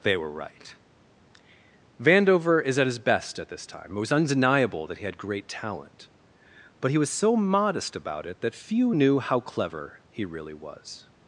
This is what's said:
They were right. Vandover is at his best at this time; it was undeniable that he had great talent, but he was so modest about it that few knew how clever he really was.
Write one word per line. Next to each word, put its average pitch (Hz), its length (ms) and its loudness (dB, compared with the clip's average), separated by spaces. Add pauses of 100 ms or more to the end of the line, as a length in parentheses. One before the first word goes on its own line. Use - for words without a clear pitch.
They 98 160 0
were 78 140 -6
right. - 440 -14 (1200)
Vandover 170 640 6
is 135 160 0
at 131 80 4
his 120 120 -4
best 110 380 0
at 85 140 -10
this - 180 -14
time; 80 300 -12
it - 20 -2
was 110 140 -2
undeniable 131 760 2
that 85 120 -10
he 104 60 -10
had 95 120 -6
great 101 320 -6
talent, - 600 -10 (720)
but 131 120 0
he 151 60 2
was 147 140 2
so 220 240 2
modest 196 640 0
about 78 280 -8
it 90 160 -10
that 117 140 -2
few 233 400 0
knew 139 280 4
how 127 200 0
clever 80 680 -8
he 104 160 -6
really 80 280 -12
was. - 560 -18 (180)